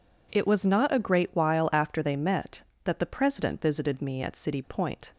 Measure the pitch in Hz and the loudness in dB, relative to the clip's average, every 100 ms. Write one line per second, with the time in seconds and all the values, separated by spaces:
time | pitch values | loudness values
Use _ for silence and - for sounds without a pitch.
0 | _ _ _ 208 190 208 190 196 285 262 | _ _ _ 0 2 2 4 4 4 2
1 | 196 180 180 170 156 160 160 151 156 - | 2 2 2 0 2 2 2 2 0 -2
2 | 151 139 160 185 - - _ _ - 165 | -2 -2 0 -2 -4 -16 _ _ -4 -2
3 | - - 277 - 120 73 156 151 143 135 | -4 0 -2 0 -4 0 -2 0 -2 -2
4 | 139 131 131 - - 135 - - 165 - | -6 -4 -6 -4 -4 -4 -6 -4 -4 -4
5 | - | -14